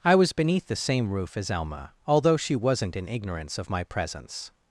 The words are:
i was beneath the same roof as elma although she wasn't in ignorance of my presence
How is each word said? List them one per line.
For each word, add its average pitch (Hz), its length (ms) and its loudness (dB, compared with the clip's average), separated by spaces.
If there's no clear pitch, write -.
i 175 120 8
was 185 180 6
beneath 165 320 0
the 113 100 -4
same 123 360 0
roof 95 260 -4
as 98 140 -6
elma 78 400 -6
although 151 280 6
she 147 200 -2
wasn't 117 400 0
in 90 120 -6
ignorance 95 520 -6
of 95 100 -10
my 90 140 -2
presence - 680 -8